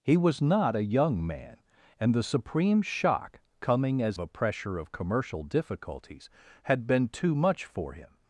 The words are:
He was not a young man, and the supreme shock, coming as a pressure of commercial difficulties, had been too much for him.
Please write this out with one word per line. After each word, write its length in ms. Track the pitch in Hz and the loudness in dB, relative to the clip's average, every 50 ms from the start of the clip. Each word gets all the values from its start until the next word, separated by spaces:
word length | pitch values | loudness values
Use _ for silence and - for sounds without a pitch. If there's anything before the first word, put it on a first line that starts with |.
| _ | _
He 140 | - 151 | 4 4
was 240 | 180 175 170 151 - | 6 4 2 2 2
not 340 | 143 147 185 220 190 117 110 | 2 4 4 4 2 2 0
a 80 | 107 107 | 0 0
young 420 | 104 107 131 143 135 123 85 82 | 2 2 2 2 2 2 0 -2
man, 320 | 82 78 67 - - - _ _ _ _ _ _ _ _ _ | -2 -4 -6 -10 -16 -20 _ _ _ _ _ _ _ _ _
and 140 | 110 120 113 | 2 2 4
the 100 | 120 110 | 2 2
supreme 580 | - - 135 - - - 160 175 202 208 214 | 0 -2 -2 -2 -2 -2 0 2 4 4 2
shock, 580 | 196 - - - - 175 123 - - - - - _ _ _ _ | 2 0 -4 0 0 0 0 0 -4 -10 -20 -20 _ _ _ _
coming 420 | - - 123 127 135 135 135 131 | 0 0 2 2 2 0 0 0
as 180 | 117 107 98 87 | 0 -2 -2 -4
a 80 | 87 | -8
pressure 520 | 80 - - 123 107 101 - - 104 95 85 | -10 -4 -2 -2 -2 -2 -4 -8 -6 -6 -6
of 140 | 78 - | -8 -10
commercial 500 | - - 92 87 110 127 131 - - 80 | -8 -8 -4 -2 -2 -2 -2 -4 -8 -10
difficulties, 840 | 76 76 - 151 160 - 104 - - - 71 65 - - 78 67 - - _ - - - - - _ | -8 -2 -2 -2 -2 -2 -10 -10 -8 -12 -12 -12 -12 -16 -20 -20 -20 -20 _ -20 -20 -20 -20 -14 _
had 220 | - 135 127 113 | -2 0 0 2
been 220 | 120 131 127 127 117 | 2 2 2 2 0
too 260 | - - - 175 151 | -2 -2 0 0 2
much 300 | 143 160 190 175 - - | 2 2 2 0 0 -8
for 300 | - _ 98 80 69 73 | -10 _ -6 -6 -6 -8
him. 220 | 80 - - _ _ _ | -14 -18 -20 _ _ _